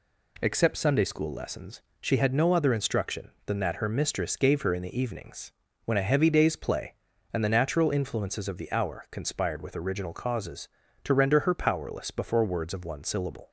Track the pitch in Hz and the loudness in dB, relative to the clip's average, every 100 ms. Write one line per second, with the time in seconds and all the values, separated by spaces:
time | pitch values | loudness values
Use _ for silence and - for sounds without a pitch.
0 | _ _ _ - 107 - 165 - 156 135 | _ _ _ -4 -2 2 2 4 2 2
1 | 95 - 78 64 62 - 95 - _ _ | 2 -2 -6 -6 -8 -10 -12 -16 _ _
2 | - 123 131 135 170 175 143 113 - 113 | 0 2 2 2 2 4 2 2 0 0
3 | - - - _ - 101 95 - 107 117 | -2 -8 -10 _ -4 0 0 0 -2 0
4 | 147 - 87 - 135 147 98 90 90 120 | 0 -2 -4 2 2 4 2 0 -2 -4
5 | 127 82 - - - _ _ _ - 107 | -4 -6 -12 -16 -18 _ _ _ -2 0
6 | 98 139 160 156 156 - - 78 60 _ | 2 4 6 6 4 2 -2 -2 -4 _
7 | _ _ _ 110 107 113 127 165 160 143 | _ _ _ -2 2 2 2 2 2 2
8 | 135 113 98 - 98 92 - 113 85 - | 0 -2 -2 -4 -4 -6 -4 -2 -2 -6
9 | - - 85 - 90 76 80 85 90 95 | -10 -8 -6 -2 -2 -2 -6 -6 -4 -4
10 | 92 85 123 120 95 71 - _ _ _ | -6 -6 -4 -4 -6 -12 -16 _ _ _
11 | - 135 135 147 135 127 - 87 71 50 | 2 4 6 4 4 2 2 0 -4 -8
12 | - - - 117 107 87 80 92 87 73 | -6 -6 0 2 2 0 -2 -6 -6 -8
13 | - 101 90 - - | -4 -2 -2 -6 -14